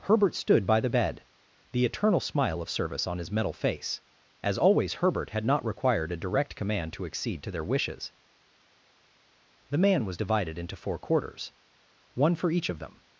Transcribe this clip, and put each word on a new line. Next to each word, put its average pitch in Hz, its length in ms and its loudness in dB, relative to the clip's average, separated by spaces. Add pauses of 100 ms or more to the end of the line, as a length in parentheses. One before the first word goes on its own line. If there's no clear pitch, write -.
Herbert 202 280 4
stood 123 320 4
by 110 140 4
the 123 100 0
bed, 110 380 0 (460)
the 123 140 2
eternal 190 340 2
smile 92 420 0
of 82 100 -6
service - 380 -4
on 90 100 -2
his 85 140 -6
metal 101 220 0
face. - 480 -4 (420)
As 101 140 0
always, 143 380 4
Herbert 113 360 0
had 107 120 -2
not 131 220 0
required 101 460 0
a 87 60 -2
direct 101 380 -2
command 98 380 -2
to 92 120 -6
accede 85 380 -6
to 98 80 -6
their 82 120 -4
wishes. 127 480 -4 (1600)
The 143 80 0
man 180 280 4
was 92 120 -4
divided 92 420 0
into 85 180 -6
four - 240 -4
quarters, - 540 -2 (600)
one 165 220 2
for 170 160 0
each 170 180 0
of 80 100 -8
them. 67 220 -14 (180)